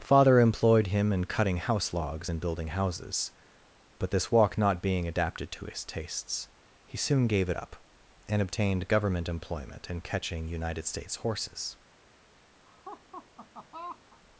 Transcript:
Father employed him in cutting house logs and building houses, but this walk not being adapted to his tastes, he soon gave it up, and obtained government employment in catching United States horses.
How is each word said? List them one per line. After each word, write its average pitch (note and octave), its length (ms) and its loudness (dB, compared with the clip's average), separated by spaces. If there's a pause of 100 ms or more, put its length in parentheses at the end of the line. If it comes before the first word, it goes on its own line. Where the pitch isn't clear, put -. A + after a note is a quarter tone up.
Father C3+ 380 8
employed A2+ 480 6
him G#2 260 2
in F2+ 120 0
cutting G2 320 0
house G#2 360 -2
logs D#2+ 380 -4
and E2 100 -2
building E2 280 -4
houses, F#2 640 -4 (680)
but F#2 120 -2
this - 200 0
walk A2 260 6
not G2+ 240 2
being F2+ 260 0
adapted E2 440 -2
to - 140 -12
his - 180 -12
tastes, - 640 -10 (380)
he - 120 -12
soon C3 300 2
gave F#2+ 220 2
it F2 80 -2
up, - 220 -10 (520)
and G#2 140 2
obtained F#2+ 460 0
government G2 380 0
employment D#2 640 -8
in F2 140 -6
catching E2 440 -6
United E2 380 -6
States - 320 -10
horses. - 600 -8 (2750)